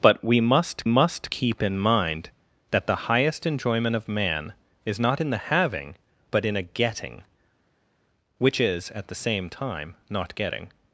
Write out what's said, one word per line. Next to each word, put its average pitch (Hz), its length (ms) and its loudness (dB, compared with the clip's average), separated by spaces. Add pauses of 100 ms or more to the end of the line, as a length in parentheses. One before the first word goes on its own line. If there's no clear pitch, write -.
But 107 220 6
we 117 180 4
must 127 460 2
must 127 440 2
keep 117 320 -2
in 98 180 0
mind 92 500 0 (400)
that - 160 2
the - 240 -2
highest 131 360 0
enjoyment 117 500 0
of 110 120 -6
man 90 460 -4 (300)
is 107 160 -4
not 123 200 2
in 156 100 -2
the 110 200 -4
having 104 460 -2 (340)
but 107 160 2
in 104 100 -2
a 98 60 -2
getting, 92 640 -4 (1120)
which 131 220 2
is 92 320 0
at 104 160 -10
the 92 80 -10
same 98 340 -4
time 85 460 -8 (140)
not 98 260 -4
getting. 90 340 -6 (240)